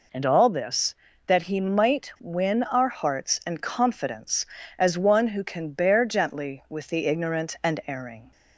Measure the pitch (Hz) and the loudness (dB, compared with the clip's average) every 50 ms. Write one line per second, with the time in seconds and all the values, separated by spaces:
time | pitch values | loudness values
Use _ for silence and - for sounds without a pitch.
0 | _ _ - 131 135 131 135 175 233 247 185 139 113 117 - - - - - _ | _ _ -6 -2 2 4 6 6 6 6 4 0 -4 -4 -4 -2 -2 -4 -6 _
1 | _ _ _ _ _ - 185 180 175 185 196 190 190 190 196 208 214 240 285 269 | _ _ _ _ _ 2 2 2 2 0 -2 0 0 2 4 4 4 4 2 0
2 | - - - _ - 170 170 180 190 196 208 233 233 - - 247 254 262 - - | -4 -12 -18 _ -12 -6 -2 0 0 2 2 0 0 2 2 2 2 2 -2 -2
3 | - 147 135 135 - - - - - 175 170 160 - - - - 247 247 220 - | -2 -2 -2 -2 -4 -4 -6 -4 -4 -8 -8 -6 -6 -8 0 2 2 2 2 -2
4 | - 127 113 110 - - - - - - - - - - - - 185 180 165 180 | -6 -6 -6 -8 -8 -6 -4 -4 -4 -8 -12 -18 -18 -18 -2 0 0 2 2 2
5 | 185 202 208 214 240 226 202 202 196 - - 175 165 151 139 - 175 185 202 226 | 2 4 4 4 2 0 -2 -4 -6 -6 -8 -8 -8 -6 -4 0 2 4 4 4
6 | 247 220 208 208 170 151 - 147 143 139 135 135 _ _ 160 156 147 - 170 165 | 2 0 0 -2 -2 -2 -4 -6 -8 -8 -8 -12 _ _ -10 -10 -8 -4 -4 -2
7 | - 156 156 170 170 165 165 160 160 160 - - - 170 156 - - - 139 131 | 0 0 0 0 -2 -2 -2 -2 -4 -6 -8 -4 -2 -2 -2 -2 -6 -8 -10 -10
8 | 127 120 117 110 113 - _ _ _ _ _ | -10 -12 -16 -18 -20 -20 _ _ _ _ _